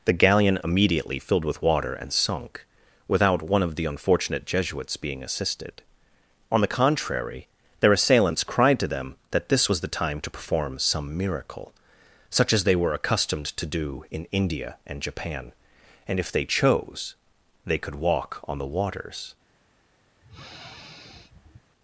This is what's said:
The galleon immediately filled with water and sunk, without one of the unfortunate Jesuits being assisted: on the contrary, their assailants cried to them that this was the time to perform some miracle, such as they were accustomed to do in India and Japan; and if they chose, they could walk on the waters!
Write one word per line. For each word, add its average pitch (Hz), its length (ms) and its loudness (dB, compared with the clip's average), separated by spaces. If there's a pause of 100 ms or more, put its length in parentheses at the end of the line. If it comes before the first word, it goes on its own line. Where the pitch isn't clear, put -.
The - 80 4
galleon 98 500 6
immediately 85 560 2
filled 85 260 0
with 73 160 -2
water 73 320 2
and 73 180 -10
sunk, - 540 -4 (420)
without 92 360 4
one 95 180 4
of 85 140 0
the 80 100 -2
unfortunate 73 600 0
Jesuits 76 520 -4
being 69 240 -6
assisted: - 640 -8 (680)
on 113 100 4
the 101 60 2
contrary, 65 840 -2 (320)
their 107 120 8
assailants 104 500 4
cried 131 360 4
to 92 80 -2
them 67 300 -6 (120)
that - 200 -2
this 135 200 2
was 92 140 0
the 85 100 -6
time 73 300 -2
to - 100 -8
perform 73 480 -4
some 73 380 -4
miracle, 87 580 -6 (560)
such - 220 2
as 104 100 2
they 92 140 4
were 82 180 0
accustomed 78 520 -2
to - 200 -8
do 73 440 -6
in 80 200 -8
India 82 540 -2
and 71 160 -10
Japan; 67 520 -10 (540)
and 92 120 -2
if 90 120 -4
they 73 140 0
chose, - 680 0 (500)
they 82 140 0
could - 160 -8
walk 78 520 -2
on 71 120 -6
the 69 80 -6
waters! - 680 -6 (2500)